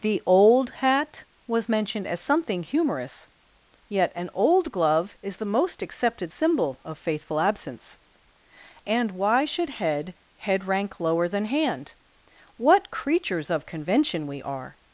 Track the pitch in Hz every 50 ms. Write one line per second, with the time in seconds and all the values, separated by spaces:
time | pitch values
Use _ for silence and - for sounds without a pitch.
0 | - 214 208 - - 185 185 190 202 220 240 262 262 240 - - 269 262 269 277
1 | 302 - - - - _ _ _ _ - 226 233 220 - 220 214 220 - - 214
2 | 185 - 170 175 - - 285 330 320 - 202 180 165 - - 311 349 269 165 131
3 | 123 135 - - - _ _ _ _ _ _ _ _ _ _ _ _ _ 202 196
4 | 175 - - 175 180 - - - 202 294 349 381 330 277 - 185 165 151 156 160
5 | 180 208 - _ - 196 190 - 220 202 202 240 339 359 - - 190 160 - -
6 | - 233 - - 185 160 - - 311 330 349 254 170 139 127 - _ 165 156 -
7 | - 170 156 151 - - 156 151 165 196 208 - - 147 123 107 - - - _
8 | _ _ _ _ _ _ _ _ _ _ - - - - - - _ - 214 240
9 | 240 208 185 185 196 208 226 254 294 285 - - 339 285 254 - 196 160 151 147
10 | 156 185 - _ _ _ _ _ - 214 190 190 190 185 190 196 196 196 - -
11 | 170 160 165 170 175 175 190 202 208 214 254 302 320 262 160 127 147 - - _
12 | _ _ _ _ _ _ _ - - - _ - 226 285 339 - - - - -
13 | - 285 311 349 - - 190 165 147 - 165 147 - - - 160 147 165 196 269
14 | 302 - - 160 151 143 143 139 - - 139 135 127 127 135 _ _ _